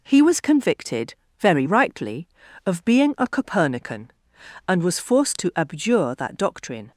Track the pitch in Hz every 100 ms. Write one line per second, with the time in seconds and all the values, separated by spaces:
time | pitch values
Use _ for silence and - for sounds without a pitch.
0 | - 277 302 349 - 294 196 147 - 117
1 | 117 - _ _ 208 151 135 220 269 -
2 | 107 117 175 _ - - - 175 - 240
3 | 294 - 254 - - 202 151 123 - 110
4 | 120 _ _ _ - - - 185 175 -
5 | - 254 285 - 180 - 156 151 214 240
6 | 135 131 127 - 190 - - 117 104